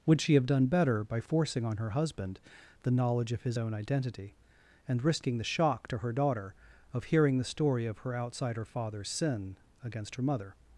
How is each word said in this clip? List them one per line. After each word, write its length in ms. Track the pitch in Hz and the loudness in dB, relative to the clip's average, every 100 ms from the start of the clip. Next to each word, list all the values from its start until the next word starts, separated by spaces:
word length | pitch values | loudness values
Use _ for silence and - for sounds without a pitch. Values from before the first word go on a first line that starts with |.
Would 160 | - 156 | 6 4
she 120 | - | 8
have 140 | 143 127 | 6 6
done 180 | 135 | 4
better 380 | 131 180 151 110 | 4 4 4 2
by 180 | 104 113 | 0 -6
forcing 420 | - 160 156 131 | 0 0 0 -2
on 140 | 113 104 | -4 -4
her 140 | 113 | -2
husband 480 | 127 160 - 95 95 - - - _ | -2 -2 -4 -8 -8 -16 -20 -20 _
the 100 | 123 | 0
knowledge 400 | 123 123 120 117 | 2 2 0 -2
of 120 | 120 | -4
his 160 | 127 117 | -4 -2
own 160 | 113 | -4
identity, 640 | 107 104 139 127 101 98 - _ _ _ _ - | -4 -2 -2 -2 -8 -14 -18 _ _ _ _ -4
and 160 | 123 | 0
risking 360 | 127 - 139 120 | 2 0 -2 -4
the 60 | |
shock 420 | 107 - 156 120 - | -4 2 2 0 -6
to 100 | 117 | -6
her 140 | 123 | -4
daughter 420 | 117 143 117 95 - - - - | 0 0 0 -6 -16 -20 -20 -10
of 120 | 123 | -8
hearing 320 | - 160 147 131 | 2 4 6 4
the 80 | |
story 400 | 123 - 151 123 | 0 0 0 2
of 140 | 117 101 | -2 -4
her 160 | 127 | -6
outsider 500 | 123 120 - 131 113 | -4 -6 -4 -4 -4
father's 440 | 110 123 110 104 98 | -6 -6 -6 -6 -8
sin 480 | - 160 113 95 95 _ _ | -2 -2 -2 -6 -12 _ _
against 320 | 123 110 104 | -10 -8 -10
her 80 | - | -4
mother? 320 | 131 131 98 - _ | -2 -2 -6 -16 _